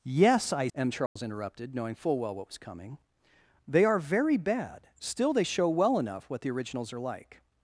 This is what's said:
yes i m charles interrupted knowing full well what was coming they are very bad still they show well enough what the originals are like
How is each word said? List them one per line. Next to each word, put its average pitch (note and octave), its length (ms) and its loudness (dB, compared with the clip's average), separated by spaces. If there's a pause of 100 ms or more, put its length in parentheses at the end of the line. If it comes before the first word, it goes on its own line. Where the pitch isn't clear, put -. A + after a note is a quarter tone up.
yes G3 480 4
i C#3 220 0
m C3 160 0
charles - 320 -4
interrupted A2 520 -8
knowing A2+ 200 -4
full D3 240 -2
well A2 160 -4
what F#2+ 140 -10
was - 100 -16
coming G2 400 -14 (680)
they D#3 160 6
are G#3+ 160 4
very A3+ 360 2
bad G3+ 520 -4 (100)
still - 340 -2
they A#3+ 120 2
show F3 260 2
well F#3+ 300 4
enough G2 280 -6
what B2 120 -8
the C#3 100 -4
originals B2 420 -6
are A#2+ 80 -10
like A#2+ 400 -10 (240)